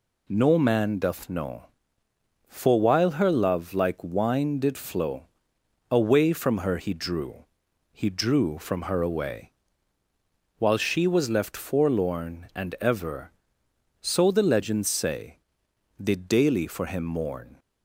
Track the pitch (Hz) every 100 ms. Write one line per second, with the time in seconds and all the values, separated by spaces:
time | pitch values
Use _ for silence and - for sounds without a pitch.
0 | _ _ _ 101 135 170 127 110 104 101
1 | 90 - - 87 71 60 - _ _ _
2 | _ _ _ _ _ - 131 117 110 147
3 | 180 147 190 147 95 90 87 95 92 -
4 | 87 92 110 131 147 143 139 147 - 92
5 | 80 67 - _ _ _ _ _ _ 123
6 | 110 139 160 165 139 107 95 87 101 82
7 | - 85 67 57 _ _ _ _ _ -
8 | 107 92 110 143 90 76 - 92 87 92
9 | 85 80 71 57 - _ _ _ _ _
10 | _ _ _ _ _ _ 107 110 - 165
11 | 175 175 127 110 101 - - 139 151 113
12 | 90 87 85 85 90 - 95 - 113 113
13 | 82 69 - _ _ _ _ _ _ _
14 | - - 180 196 196 110 101 107 101 -
15 | 82 65 53 _ _ _ _ _ _ -
16 | 98 95 92 110 147 113 - - 82 90
17 | 85 82 78 65 60 - _ _